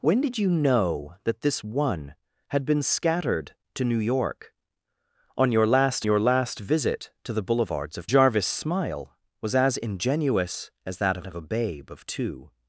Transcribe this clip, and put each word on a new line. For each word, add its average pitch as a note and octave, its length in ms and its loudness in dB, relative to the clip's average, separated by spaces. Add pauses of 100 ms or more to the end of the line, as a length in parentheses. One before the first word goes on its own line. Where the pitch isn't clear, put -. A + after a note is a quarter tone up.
"When F#3 180 4
did C4 200 -2
you G3+ 100 2
know G2 640 2 (100)
that A2+ 160 -2
this - 220 -2
one G#2+ 520 -4 (320)
had C#3+ 180 -2
been D3+ 160 2
scattered D3 720 -2 (200)
to B2+ 100 -2
New A#2+ 140 2
York, A2+ 560 -2 (840)
on B2+ 160 2
your A2 140 6
last C3 400 2
your G#2+ 140 4
last B2 420 0
visit A2+ 500 -2 (140)
to A2+ 100 -6
the G#2 80 0
boulevards F#2 560 -2
of F2 120 -10
Jarvis' B2+ 360 4
smile C3 680 -6 (240)
was A2 160 -2
as C3 220 2
ingenuous A2+ 920 -2 (160)
as F#2 120 -6
that F#2+ 180 0
of F#2 120 -10
of F2 120 -10
a E2+ 60 -6
babe E2+ 480 -4
of - 160 -16
two. D2 440 -6 (180)